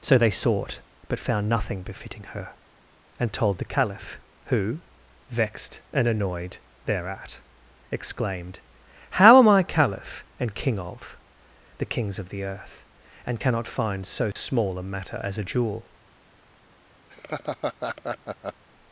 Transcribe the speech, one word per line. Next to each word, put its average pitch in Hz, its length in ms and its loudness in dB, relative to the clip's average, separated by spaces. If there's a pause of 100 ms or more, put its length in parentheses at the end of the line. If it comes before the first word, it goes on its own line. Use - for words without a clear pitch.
So - 160 6
they 117 120 6
sought, 104 520 0 (260)
but 123 120 -2
found 104 280 -2
nothing 107 360 -2
befitting - 400 -12
her - 320 -12 (640)
and 117 120 0
told 101 280 0
the - 80 -4
Caliph - 540 -4 (260)
who, 117 340 0 (480)
vexed - 540 -4 (100)
and 123 160 2
annoyed 92 500 -2 (280)
thereat, 95 560 -4 (500)
exclaimed, 92 720 -2 (500)
"How 226 260 10
am 240 100 10
I 196 140 8
Caliph - 600 0 (160)
and 113 140 -2
King 110 260 -2
of 92 400 -10 (580)
the - 80 -2
Kings 101 320 -2
of 92 120 -6
the 98 140 -6
earth - 420 -10 (400)
and 120 160 -4
cannot 117 280 0
find 98 380 -2
so - 240 -2
small 101 480 0
a 92 60 -6
matter 98 400 -8
as 101 160 -4
a 101 60 -2
jewel? 107 440 -2 (3000)